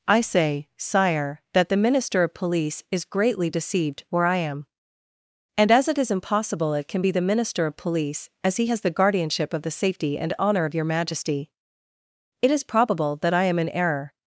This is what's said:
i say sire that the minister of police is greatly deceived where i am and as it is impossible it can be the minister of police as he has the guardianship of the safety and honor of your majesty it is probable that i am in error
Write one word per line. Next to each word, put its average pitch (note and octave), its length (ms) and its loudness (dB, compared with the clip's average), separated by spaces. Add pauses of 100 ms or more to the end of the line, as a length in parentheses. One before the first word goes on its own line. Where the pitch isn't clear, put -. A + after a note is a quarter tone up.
i A3 140 4
say D#3 460 0 (100)
sire D#3+ 640 0 (120)
that F3+ 160 4
the G3 80 2
minister A3 460 2
of E3 100 -2
police E3+ 580 -2
is F3+ 140 -4
greatly G3 440 0
deceived D#3+ 600 -2
where F3 160 0
i F3+ 120 2
am D3 280 -4 (920)
and G#3+ 140 4
as B3 160 6
it D4+ 100 0
is C4 140 0
impossible F#3 640 -2
it D3 140 -2
can F#3 160 -2
be F#3+ 100 2
the F3 100 0
minister G3 440 0
of D#3 100 -4
police D#3+ 540 -4 (140)
as F#3+ 120 0
he A#3 120 0
has A#3 160 -2
the F3+ 80 2
guardianship E3 600 0
of D#3 100 -4
the D#3+ 80 -4
safety D#3 480 -2
and E3 200 -4
honor G3 260 2
of D#3+ 100 -4
your D#3+ 100 0
majesty D#3+ 680 -2 (920)
it C4 100 4
is D4 120 2
probable E3 540 0
that E3+ 180 0
i F3+ 100 2
am F3 140 2
in E3 120 0
error D3 420 -2 (200)